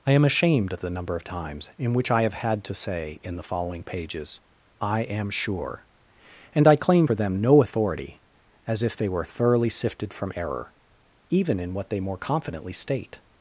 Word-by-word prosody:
I 135 - +4
am 145 +1 +7
ashamed 140 - +3
of 85 - -8
the 90 - -5
number 90 0 -5
of 85 - -7
times 80 -5 -8
in 120 -2 -2
which 125 0 +1
I 115 -2 +4
have 110 -2 0
had 110 -3 -3
to 100 - -7
say, 85 -5 -1
in 90 -1 -8
the 90 - -10
following 90 -1 -6
pages, 80 -4 -7 0.4
"I 105 +2 0
am 105 -2 -4
sure," 100 -2 -3 0.7
and 150 +1 +6
I 150 - +11
claim 170 +2 +4
for 135 -7 +3
them 100 -3 -2
no 140 +5 +8
authority, 110 -2 -4 0.5
as 115 0 +1
if 115 - 0
they 105 - -2
were 90 -3 -3
thoroughly 120 +5 +2
sifted - - +2
from - - -6
error, - - -6 0.6
even 175 - +1
in 90 0 -6
what 100 0 -7
they 105 - -3
more 95 -1 -6
confidently 90 - -4
state. - - 0
105 Hz, 195 wpm, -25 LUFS, 90-120 Hz, 0.7 s, I